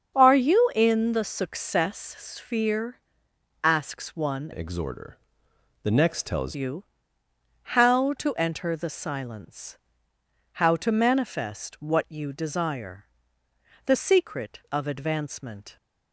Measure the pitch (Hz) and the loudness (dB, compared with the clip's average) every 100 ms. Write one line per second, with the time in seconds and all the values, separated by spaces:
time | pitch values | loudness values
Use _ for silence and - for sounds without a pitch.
0 | _ 269 262 277 254 403 494 - 226 226 | _ 8 8 8 6 4 4 4 4 4
1 | 226 226 208 - 185 - - 185 170 - | 2 0 -2 -4 -6 -6 -2 0 0 -4
2 | - - - - - 226 220 214 233 - | -16 -16 -16 -18 -6 -2 0 -2 -6 -12
3 | _ _ _ _ _ _ 160 160 - - | _ _ _ _ _ _ 2 2 -2 -14
4 | - - 147 135 156 - 82 87 71 62 | -12 -4 -2 -2 -6 -8 -6 -4 -4 -6
5 | - - _ _ _ _ _ _ 104 113 | -14 -20 _ _ _ _ _ _ 0 2
6 | 170 - - 80 65 - 131 156 _ _ | 2 0 -4 -4 -4 -6 -6 -8 _ _
7 | _ _ _ _ _ _ - 247 240 254 | _ _ _ _ _ _ -2 4 4 4
8 | 269 285 294 - 165 160 170 160 160 - | 0 -2 -4 -2 -4 -2 -6 -4 -6 -8
9 | 165 139 127 110 92 - - - _ _ | -6 -6 -6 -10 -14 -18 -18 -20 _ _
10 | _ _ _ _ _ - 165 165 - 220 | _ _ _ _ _ 2 2 4 2 2
11 | 233 269 254 - 110 113 - - 151 160 | 2 2 -2 -6 -8 -8 -16 -12 0 0
12 | - 151 143 139 160 180 165 135 98 95 | 0 -8 -8 -6 -4 -2 -2 -4 -8 -12
13 | _ _ _ _ _ _ _ _ - 262 | _ _ _ _ _ _ _ _ 0 0
14 | - 381 - 139 107 - _ 147 143 135 | 4 2 2 -10 -10 -12 _ -4 -2 -4
15 | 147 156 147 - 127 104 - - _ _ | -4 -4 -4 -8 -12 -12 -16 -20 _ _
16 | _ | _